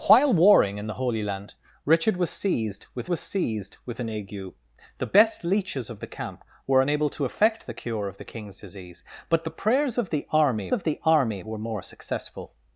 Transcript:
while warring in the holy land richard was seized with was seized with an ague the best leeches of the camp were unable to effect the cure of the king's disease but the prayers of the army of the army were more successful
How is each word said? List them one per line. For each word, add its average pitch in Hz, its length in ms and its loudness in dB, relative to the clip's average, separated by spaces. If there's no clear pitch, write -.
while 254 260 6
warring 156 460 4
in 107 80 -4
the 104 80 -4
holy 117 260 -2
land 101 320 -4
richard 165 320 2
was 175 140 -2
seized 117 640 -2
with 123 160 -4
was 175 140 -2
seized 113 640 -4
with 120 160 -4
an 113 80 -4
ague 101 440 -6
the 127 80 -2
best 214 400 2
leeches 175 440 0
of 104 100 -8
the 117 80 -8
camp 101 360 -8
were 131 140 6
unable 147 300 0
to - 120 -4
effect 220 420 0
the 120 80 -8
cure 107 360 -4
of 95 80 -12
the - 80 -10
king's 104 340 -10
disease 90 460 -12
but 165 160 2
the 160 60 -2
prayers 254 460 0
of 214 120 -2
the - 220 -2
army 120 400 2
of - 120 -2
the 151 220 0
army 123 360 2
were 107 180 -6
more 110 240 -4
successful - 720 -8